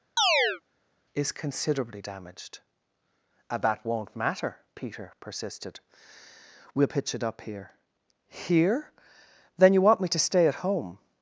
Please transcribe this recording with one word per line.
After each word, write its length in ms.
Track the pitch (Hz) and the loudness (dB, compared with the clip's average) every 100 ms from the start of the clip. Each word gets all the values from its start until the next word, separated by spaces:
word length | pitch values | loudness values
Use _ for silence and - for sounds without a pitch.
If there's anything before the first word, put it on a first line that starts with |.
| _ - 784 605 466 381 _ _ _ _ _ | _ 0 2 2 0 -2 _ _ _ _ _
'Is 180 | - 143 | -6 -6
considerably 680 | - 147 - - 139 120 104 | -6 -8 -4 -2 -2 -4 -8
damaged? 580 | 101 98 87 90 - - _ _ _ _ _ _ _ _ _ | -12 -12 -14 -18 -20 -20 _ _ _ _ _ _ _ _ _
Ah 80 | 117 | 0
that 260 | 113 107 | 0 0
won't 300 | 113 117 104 | -4 -4 -6
matter,' 440 | 113 117 190 127 - _ - | -4 -4 -2 -6 -8 _ -12
Peter 380 | 120 104 92 _ | -12 -10 -16 _
persisted 600 | - - 107 - 95 - _ _ - - - - - - - | -14 -10 -10 -10 -14 -14 _ _ -20 -20 -20 -20 -20 -20 -8
'we'll 140 | 135 139 | 0 0
pitch 280 | 147 - | 0 -4
it 100 | 120 | -4
up 180 | 117 - | -6 -6
here.' 320 | - 104 98 _ _ _ _ _ _ | -12 -12 -14 _ _ _ _ _ _
'Here? 600 | - - 170 170 262 - _ _ - - _ _ - | -16 0 2 4 0 -6 _ _ -20 -20 _ _ 6
Then 160 | 185 | 8
you 80 | 190 | 8
want 200 | 190 220 | 6 4
me 80 | 180 | 2
to 100 | 160 | -2
stay 280 | - 185 165 | 2 4 4
at 80 | |
home?' 440 | - 185 196 92 92 _ _ | 2 -4 -4 -4 -12 _ _